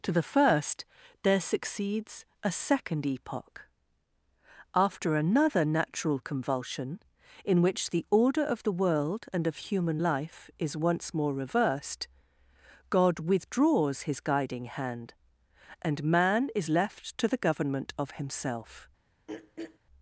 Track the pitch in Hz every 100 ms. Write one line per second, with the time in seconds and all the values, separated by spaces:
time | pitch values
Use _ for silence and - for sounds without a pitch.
0 | - 165 - 269 277 151 - - - _
1 | - _ 196 196 - 202 - - 202 214
2 | 220 - - _ 202 - - 269 - 156
3 | 143 131 - 127 - - - _ _ _
4 | _ _ _ _ _ - - 180 196 -
5 | 175 151 156 240 311 180 151 160 - -
6 | 160 139 - 139 127 131 123 - 131 170
7 | _ _ _ - - 175 175 - - 170
8 | - 214 247 294 294 233 220 175 185 156
9 | 147 208 - 175 160 - - 196 170 156
10 | 170 139 151 - - _ 156 151 170 170
11 | - 160 147 139 131 240 208 139 - -
12 | - _ _ _ _ _ - - _ 185
13 | 180 175 160 190 - - 311 311 147 135
14 | - 139 - 143 131 123 123 - 131 120
15 | 117 _ _ _ _ _ - - 160 147
16 | 147 170 185 214 277 208 160 160 196 -
17 | - - - - 170 156 143 135 - -
18 | 143 - 139 - 143 117 - - - _
19 | _ _ - 320 - - 330 _ _ -